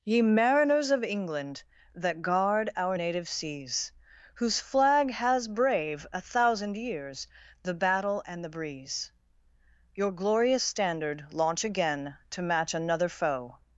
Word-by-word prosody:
Ye 230 +2 +4
mariners 275 +6 +5
of 275 -4 +3
England! 155 -10 -4 0.3
That 175 -2 -3
guard 195 +4 +2
our 185 +1 -1
native 170 -1 -3
seas; 145 -6 -3 0.4
Whose 235 -3 +1
flag 275 0 +4
has 245 0 +1
brave, 185 - 0
a 185 - -4
thousand 220 -2 +1
years, 145 - -7 0.4
The 180 -1 -3
battle 190 +3 +1
and 175 -1 -10
the - - -7
breeze! 145 - -7 0.9
Your 200 0 0
glorious 225 +7 +2
standard 155 -7 -2
launch 165 +4 +1
again 150 -9 -2
To 180 - -6
match 165 -1 0
another 165 +1 0
foe! 135 -8 -3
185 Hz, 130 wpm, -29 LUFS, 160-225 Hz, 0.9 s, mariners